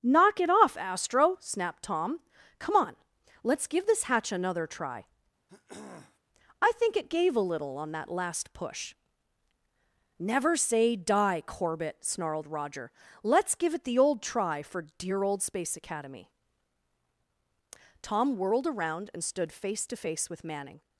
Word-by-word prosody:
"Knock 345 +11 +7
it 350 -1 +2
off, 410 +3 +7
Astro," 250 - +2
snapped 175 -4 -5
Tom. 235 - -3 0.4
"Come 395 - -3
on. - - +4 0.5
Let's 270 +6 +1
give 350 +4 -1
this 450 -2 +4
hatch 235 -2 +1
another 180 -3 -2
try. 160 - -9 1.5
I 425 - +6
think 445 -2 +2
it 420 - -4
gave 345 -1 +3
a 195 -6 +1
little 145 -4 -5
on 155 +1 -7
that 155 -1 -7
last 175 -2 -4
push." - - -8 1.2
"Never 275 - +2
say 230 -3 +4
die 200 -4 +2
Corbett!" 165 -3 -5
snarled 155 -3 -3
Roger. 145 -5 -8 0.3
"Let's 320 - +5
give 345 -2 0
it - - -6
the 250 -1 -1
old 270 -4 +5
try 165 -11 -1
for 180 +4 -8
dear 185 +5 -4
old 200 0 0
Space 175 -5 -3
Academy!" 145 -5 -12 1.7
Tom 240 +5 0
whirled 220 - +1
around 170 - -3
and 170 - -9
stood 165 -1 -3
face 205 +1 -4
to 240 - -8
face 160 -7 -3
with 170 -1 -12
Manning. 150 -1 -10
195 Hz, 145 wpm, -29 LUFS, 165-275 Hz, 1.7 s, Knock